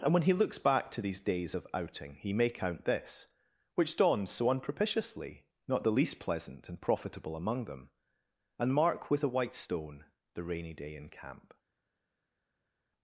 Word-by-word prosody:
And 140 +4 +3
when 175 -1 +5
he 185 - +6
looks 215 +4 +2
back 135 -1 +3
to 115 - -2
these 100 -3 0
days 90 -4 +1
of - - -5
outing 70 0 -6
he 100 - -5
may 120 +4 +3
count 90 -7 -5
this, - - -1 0.5
which - - +1
dawned 100 -2 +4
so 120 +1 +3
unpropitiously, 200 - -1 0.2
not - - 0
the - - +4
least - - +3
pleasant - - -3
and - - -11
profitable 80 - -2
among 110 +9 -3
them, 65 -7 -13 0.7
and 125 +2 +2
mark 160 +4 +2
with 145 +1 +2
a 145 - +3
white 125 -1 -1
stone 75 -4 -2 0.3
the 85 - -6
rainy 85 -1 -6
day 75 0 -10
in 75 0 -14
camp. - - -16
100 Hz, 170 wpm, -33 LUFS, 80-135 Hz, 0.7 s, he